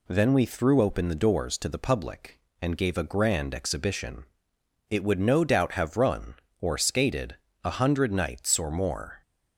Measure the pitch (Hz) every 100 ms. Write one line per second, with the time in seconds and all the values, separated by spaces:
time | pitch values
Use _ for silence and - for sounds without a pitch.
0 | - 95 113 135 113 - 123 139 104 -
1 | 87 80 110 87 64 - 80 - - 123
2 | 71 - - _ _ _ 85 82 90 87
3 | 76 98 110 87 69 64 - 76 101 -
4 | 60 62 - _ _ _ _ _ _ 104
5 | 101 92 104 147 160 110 85 - 82 104
6 | 127 60 57 - _ _ 87 73 - -
7 | 131 71 60 - _ _ 90 - 131 139
8 | 131 98 78 60 - - 78 82 92 57
9 | - - _ _ _